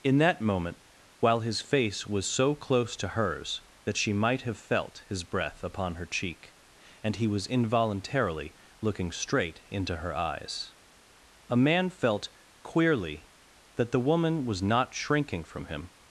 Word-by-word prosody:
In 135 0 +5
that 165 +1 +6
moment, 95 -5 -1 0.4
while 115 0 +5
his 110 -3 -1
face 115 -8 +1
was 100 -3 -1
so 135 +3 +3
close 125 -5 +1
to - - -3
hers - - -2 0.2
that - - -2
she 110 - +3
might 115 +6 +2
have 115 -5 -5
felt - - -2
his 95 -3 -4
breath 85 - -4
upon 90 -3 -4
her 85 0 -9
cheek 85 -1 -4 0.5
and 110 -1 0
he 115 +3 0
was 100 -2 0
involuntarily 115 - +1 0.3
looking 100 -5 -2
straight 80 0 -1
into 95 -3 -3
her 85 0 -5
eyes, - - -4 0.8
a 120 - +1
man 165 +9 +6
felt, 115 - 0 0.3
queerly, 125 - +1 0.5
that 120 -1 0
the 130 - +4
woman 160 +2 +3
was 105 -5 -2
not 115 +6 +3
shrinking 145 - 0
from - - -11
him. - - -9
110 Hz, 155 wpm, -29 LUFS, 95-130 Hz, 0.8 s, that